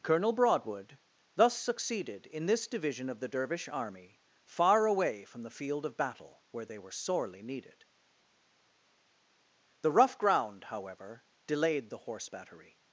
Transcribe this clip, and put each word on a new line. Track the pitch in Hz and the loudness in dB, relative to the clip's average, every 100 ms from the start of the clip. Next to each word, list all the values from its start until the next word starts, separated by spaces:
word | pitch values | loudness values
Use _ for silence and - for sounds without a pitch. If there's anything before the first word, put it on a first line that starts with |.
Colonel | - 160 214 | 2 2 2
Broadwood | 233 240 156 113 101 98 - _ _ _ | 4 4 4 0 -8 -12 -20 _ _ _
thus | - 240 | 6 6
succeeded | 240 - 240 - 226 175 101 | 6 -4 -4 -4 -4 -4 -8
in | - 156 | -8 -4
this | 165 233 - | 0 0 0
division | 226 151 120 131 | -2 -2 -2 -6
of | 113 | -6
the | 123 | -4
Dervish | 131 131 170 - | -2 -2 -4 -4
army | 143 110 92 92 _ _ _ | -6 -6 -8 -20 _ _ _
far | _ - 175 214 | _ 2 6 6
away | 220 196 165 104 | 4 4 2 0
from | 98 120 | -10 -12
the | 117 | -12
field | - 139 147 | -8 -4 -4
of | 143 | -4
battle, | 123 139 113 73 - _ | -2 -4 -4 -18 -20 _
where | 120 | -10
they | 110 107 | -10 -12
were | 95 | -12
sorely | - - 180 110 92 | -8 -2 0 -2 -8
needed. | 113 135 - _ _ _ _ _ _ _ _ _ _ _ _ _ _ _ _ _ _ _ _ _ | -10 -10 -10 _ _ _ _ _ _ _ _ _ _ _ _ _ _ _ _ _ _ _ _ _
The | 156 | 2
rough | 160 262 - | 6 4 4
ground, | 208 170 110 98 | 4 4 2 -8
however, | - 110 95 92 98 117 _ _ - | -8 -8 -8 -12 -14 -16 _ _ -4
delayed | 151 165 147 110 | 0 2 0 -4
the | 117 | -12
Horse | - 113 | -10 -10
battery. | - 185 180 170 175 _ _ | -10 -12 -14 -20 -20 _ _